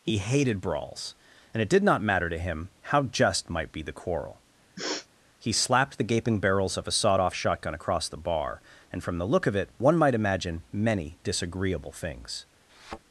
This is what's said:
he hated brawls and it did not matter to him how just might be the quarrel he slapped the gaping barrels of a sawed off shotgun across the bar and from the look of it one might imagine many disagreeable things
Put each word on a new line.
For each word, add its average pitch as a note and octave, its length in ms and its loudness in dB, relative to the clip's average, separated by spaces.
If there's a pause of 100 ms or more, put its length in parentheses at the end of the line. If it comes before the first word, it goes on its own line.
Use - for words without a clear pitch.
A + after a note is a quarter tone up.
he A2 140 0
hated A2+ 440 2
brawls - 520 -4 (400)
and A2+ 80 0
it G#2+ 80 0
did G3 140 6
not D#3+ 180 4
matter F#2+ 260 2
to E2 120 -4
him E2+ 300 -4 (120)
how D3 220 2
just A2+ 480 0
might D#2+ 200 -4
be D#2 120 -8
the D2 80 -8
quarrel - 500 -6 (1000)
he A#2 100 -4
slapped B2+ 480 2
the B2 60 0
gaping A2+ 340 2
barrels F#2+ 380 2
of F#2+ 100 -6
a - 60 -4
sawed G2 280 4
off F2+ 160 2
shotgun F2 400 -2
across E2+ 360 -2
the - 80 -12
bar D#2 420 -2 (320)
and F#2 100 -6
from F2+ 140 -4
the E2+ 120 -2
look F3 180 2
of A2 100 0
it F#2 220 -2
one D3 180 4
might D3 200 4
imagine F#2 560 0
many G2+ 500 -2
disagreeable F2+ 680 -2
things B1+ 540 -10 (640)